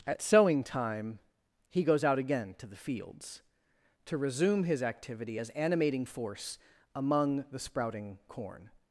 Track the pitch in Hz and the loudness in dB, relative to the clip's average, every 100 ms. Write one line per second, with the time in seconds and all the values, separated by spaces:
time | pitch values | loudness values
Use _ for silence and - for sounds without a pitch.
0 | - - - 214 196 147 127 135 117 107 | -6 -6 6 8 8 4 0 -4 -2 -4
1 | 110 107 _ _ _ _ _ 185 160 151 | -6 -10 _ _ _ _ _ 0 4 4
2 | 147 135 131 135 98 - 101 98 - 117 | 4 2 0 -2 -2 -10 -16 -10 -6 -6
3 | 90 - - - _ _ _ _ _ _ | -8 -14 -16 -18 _ _ _ _ _ _
4 | - 151 139 127 180 202 175 143 123 113 | -8 -4 -2 2 2 4 2 0 0 -4
5 | - 113 117 110 117 147 160 175 151 131 | -10 -8 -6 -6 -6 -2 0 4 2 2
6 | 123 - 113 104 - - _ _ _ 143 | -4 -6 -6 -8 -12 -14 _ _ _ -4
7 | 135 147 143 139 139 131 - 131 117 107 | 2 2 2 0 -4 -10 -6 -2 -2 -4
8 | 104 95 _ - 98 - 104 - _ | -10 -12 _ -10 -10 -12 -20 -20 _